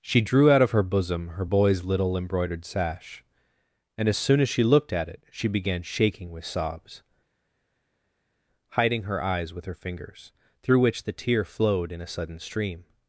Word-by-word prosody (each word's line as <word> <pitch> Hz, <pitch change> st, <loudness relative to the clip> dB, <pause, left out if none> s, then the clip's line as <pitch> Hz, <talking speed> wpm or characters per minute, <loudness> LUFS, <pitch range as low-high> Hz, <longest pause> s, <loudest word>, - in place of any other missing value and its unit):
She 125 Hz, -, +3 dB
drew 135 Hz, +7 st, +6 dB
out 135 Hz, -1 st, +7 dB
of 130 Hz, -, +5 dB
her 105 Hz, -3 st, +3 dB
bosom 90 Hz, -3 st, -2 dB
her 95 Hz, +3 st, -6 dB
boy's 100 Hz, 0 st, +3 dB
little 95 Hz, 0 st, 0 dB
embroidered 90 Hz, -2 st, -4 dB
sash, 90 Hz, -1 st, -6 dB, 0.7 s
and 110 Hz, -1 st, -1 dB
as 105 Hz, -, +2 dB
soon 140 Hz, +1 st, +4 dB
as 135 Hz, -, +4 dB
she 120 Hz, -, +1 dB
looked 145 Hz, 0 st, +4 dB
at 85 Hz, -1 st, -2 dB
it -, -, -17 dB
she 115 Hz, -, -3 dB
began 95 Hz, -4 st, -2 dB
shaking 95 Hz, -1 st, -1 dB
with 80 Hz, 0 st, -13 dB
sobs, -, -, -7 dB, 1.7 s
hiding 115 Hz, -1 st, +1 dB
her 100 Hz, -1 st, -4 dB
eyes 90 Hz, -3 st, -3 dB
with 90 Hz, 0 st, -12 dB
her 95 Hz, -, -8 dB
fingers 90 Hz, -1 st, -12 dB, 0.3 s
through 130 Hz, 0 st, +5 dB
which 125 Hz, -2 st, +2 dB
the -, -, -6 dB
tear 120 Hz, -4 st, 0 dB
flowed 95 Hz, -3 st, -1 dB
in 85 Hz, -1 st, -10 dB
a 85 Hz, -, -10 dB
sudden 85 Hz, -1 st, -8 dB
stream. 90 Hz, -1 st, -6 dB
95 Hz, 180 wpm, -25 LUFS, 85-110 Hz, 1.7 s, out